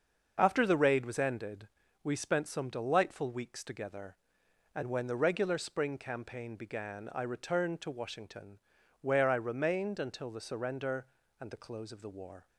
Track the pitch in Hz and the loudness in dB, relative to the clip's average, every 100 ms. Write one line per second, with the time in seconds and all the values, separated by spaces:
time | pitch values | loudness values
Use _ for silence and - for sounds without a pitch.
0 | _ _ _ - 185 262 220 160 143 139 | _ _ _ 4 4 6 6 8 8 6
1 | 120 120 139 120 104 101 107 _ _ _ | 2 0 0 0 -6 -10 -16 _ _ _
2 | 151 143 - 151 147 - 131 120 120 170 | -4 -4 2 0 2 -4 -4 -4 4 4
3 | 170 - 135 120 120 - - 110 104 101 | 4 -2 -4 -4 -6 -10 -10 -8 -8 -8
4 | 98 - _ _ _ _ _ - 123 127 | -12 -16 _ _ _ _ _ -6 -2 -2
5 | 123 120 160 185 185 170 - - 143 139 | 0 2 2 4 0 0 -2 -2 -2 -2
6 | 135 120 120 127 117 110 113 117 104 101 | -6 -6 -6 -8 -8 -10 -6 -6 -6 -8
7 | 110 - 123 123 - 175 175 165 - 123 | -6 -4 -4 -4 0 0 0 -2 -6 -6
8 | 117 - 104 107 101 101 _ _ _ _ | -8 -8 -12 -14 -16 -20 _ _ _ _
9 | 135 135 131 123 117 120 156 185 196 196 | 2 6 6 4 2 2 2 2 0 -2
10 | 135 - 127 113 - 120 123 135 135 131 | -6 -6 -8 -8 -6 -4 -2 -2 -2 -2
11 | 131 _ _ _ 120 120 - 113 110 107 | -6 _ _ _ -12 -10 -10 -8 -8 -10
12 | 107 95 92 92 _ | -10 -10 -12 -14 _